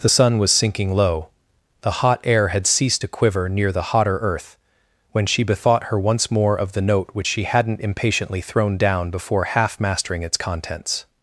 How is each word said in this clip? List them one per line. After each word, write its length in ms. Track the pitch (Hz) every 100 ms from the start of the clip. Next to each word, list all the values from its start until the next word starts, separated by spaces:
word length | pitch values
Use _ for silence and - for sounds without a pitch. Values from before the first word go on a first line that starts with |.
The 80 | 113
sun 320 | - 123 117
was 140 | 98
sinking 420 | - 113 - 98
low, 320 | 98 95 80 78 _ _ _ _ _
the 100 | -
hot 300 | - 127 120
air 260 | 127 113 98
had 180 | 98 92
ceased 360 | - 131 -
to 80 | 98
quiver 400 | - 113 95 92
near 240 | 98 101
the 220 | 92 82
hotter 240 | 113 104 95
earth, 400 | 107 85 - - _ _ _ _ _
when 120 | 113
she 180 | 101 -
bethought 420 | 110 101 123 117
her 140 | - 104
once 320 | 101 113 -
more 240 | 110 104
of 200 | 104 98
the 80 | 98
note 260 | 98 101 92
which 140 | 107 95
she 180 | -
hadn't 360 | 95 123 113 107
impatiently 640 | 104 98 113 - 101 95
thrown 340 | - 117 104 95
down 360 | 101 92 87
before 320 | 90 - 101
half 360 | 87 - 110 -
mastering 440 | 101 92 - 87
its 120 | 85 -
contents. 720 | - 85 - 82 - - - _